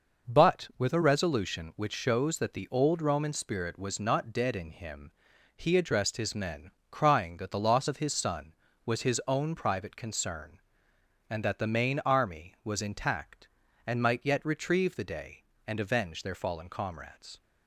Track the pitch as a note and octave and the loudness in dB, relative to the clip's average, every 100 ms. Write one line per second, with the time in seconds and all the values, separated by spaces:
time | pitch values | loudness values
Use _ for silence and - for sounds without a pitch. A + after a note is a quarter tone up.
0 | _ _ - A#2 F3 - - - B2+ E3 | _ _ 2 8 8 6 -16 -2 0 4
1 | D#3 C#3 F3+ C3 F2+ - D#2+ - G#2 - | 4 4 2 2 0 -4 -8 -4 -4 -2
2 | - A#2 D3 D#3+ A2 - F#2+ B2+ C#3+ E3+ | 2 2 2 -2 -4 -4 -4 2 4 4
3 | D3+ C#3+ D3+ D3 - G2+ F2 D#2+ G2 G2 | 2 0 0 -4 -4 -4 -4 -6 -8 -4
4 | G#2 D3+ A2+ A2+ B2 G#2+ D#2+ D#2 E2+ D2 | 0 0 -2 -2 -2 -2 -8 -12 -12 -12
5 | C#2+ _ _ _ _ _ E3 F3+ E3 G#2 | -16 _ _ _ _ _ 2 2 4 2
6 | G2+ - A2 G#2 F#2 D2+ D#2 _ _ - | 0 -4 -4 -4 -6 -6 -14 _ _ 2
7 | D3+ C3+ E2+ F2 F#2 G2+ G#2+ B2 D3 C3+ | 4 4 0 -8 -6 0 4 4 2 -2
8 | D3+ - G#2 D#2+ D#2 _ _ _ - A2+ | -2 0 -2 -4 -8 _ _ _ -4 0
9 | C3 A2+ - C3+ D#3 E3 A2 F#2+ G2+ - | 0 0 0 0 0 -2 0 0 -4 -10
10 | A2+ - - E2 D2+ - _ _ _ _ | -6 -4 -4 -6 -12 -20 _ _ _ _
11 | _ _ _ A2 G#2 G2 A2 A2+ B2 C#3 | _ _ _ -2 -2 0 0 2 2 0
12 | - C3+ A2+ D#2+ E2+ _ G#2+ G2+ G#2 - | 2 2 2 -6 -16 _ -6 -4 -4 -2
13 | D3 F#2 - - - _ _ _ - A#2+ | -2 -2 -8 -20 -20 _ _ _ -4 2
14 | A#2+ B2+ C#3 C#3+ D#3 D#3 - F3 F#3 - | 2 2 0 0 0 -4 0 2 2 -2
15 | G2+ D#2 C#2+ - _ _ - G#2+ G2+ A#2+ | -6 -6 -8 -18 _ _ -6 -4 0 0
16 | F#2 E2 G2 F#2 G2 E2+ F2 - G2 D#2+ | -2 -8 -8 -6 -4 -6 -8 -6 -6 -6
17 | C2+ - - - _ _ | -14 -16 -20 -20 _ _